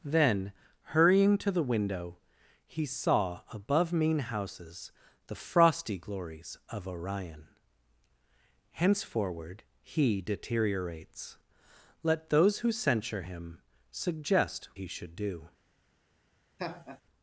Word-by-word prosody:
Then, 135 Hz, -11 st, +3 dB, 0.3 s
hurrying 195 Hz, +5 st, +6 dB
to 200 Hz, -, 0 dB
the 175 Hz, -3 st, +1 dB
window, 100 Hz, -8 st, -2 dB, 0.5 s
he 160 Hz, -1 st, -4 dB
saw 95 Hz, -9 st, 0 dB
above 145 Hz, -, 0 dB
mean 160 Hz, -1 st, +2 dB
houses 100 Hz, -, -7 dB, 0.4 s
the -, -, -7 dB
frosty 165 Hz, -, +4 dB
glories 85 Hz, -4 st, -9 dB
of 100 Hz, -3 st, -7 dB
Orion. 90 Hz, -3 st, -7 dB, 1.2 s
Henceforward 105 Hz, -, -1 dB, 0.2 s
he 120 Hz, -11 st, +1 dB
deteriorates. 95 Hz, -5 st, -3 dB, 0.7 s
Let 160 Hz, 0 st, 0 dB
those 180 Hz, +8 st, +5 dB
who 235 Hz, -1 st, +1 dB
censure 120 Hz, -, 0 dB
him 85 Hz, -2 st, -11 dB, 0.3 s
suggest 175 Hz, +2 st, 0 dB
he 95 Hz, -1 st, -8 dB
should 85 Hz, -2 st, -10 dB
do. 95 Hz, -6 st, -5 dB
105 Hz, 95 wpm, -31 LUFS, -, 1.2 s, hurrying